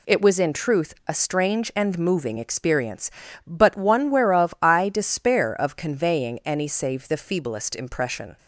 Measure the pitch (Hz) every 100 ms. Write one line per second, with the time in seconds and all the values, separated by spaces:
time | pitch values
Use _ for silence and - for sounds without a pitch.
0 | - 202 202 185 170 147 - 208 156 -
1 | - 151 - 185 185 220 226 - 202 175
2 | 170 180 131 110 117 - 165 151 117 92
3 | - - - - - 165 208 - 196 233
4 | 285 269 220 180 175 - 165 170 202 208
5 | 202 - 240 247 117 - 143 - 160 139
6 | 170 160 120 120 - 151 147 - 135 131
7 | - 156 - 185 123 107 - - 127 -
8 | 123 - 104 73